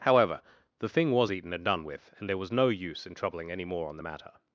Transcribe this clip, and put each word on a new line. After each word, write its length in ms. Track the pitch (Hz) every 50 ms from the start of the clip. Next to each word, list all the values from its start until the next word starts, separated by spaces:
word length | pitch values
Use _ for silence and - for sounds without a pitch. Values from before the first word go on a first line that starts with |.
However 400 | - 139 131 123 110 87 78 - _ - - _ _ _ _ _
the 100 | - 110
thing 220 | - 165 165 151
was 200 | 123 123 120 104
eaten 220 | 98 92 85 85
and 100 | 87 87
done 220 | 87 101 98 85 78
with 300 | 76 71 - _ - _
and 120 | - 104 98
there 80 | 98
was 140 | 92 95 90
no 180 | 117 123 135 127
use 360 | 110 90 90 85 73 - -
in 80 | 90 87
troubling 380 | - - 95 - 85 82 82
any 140 | 87 92 87
more 240 | 90 90 85 80 76
on 80 | 76
the 60 | 78
matter. 300 | 78 82 76 73 - - _ _ _ _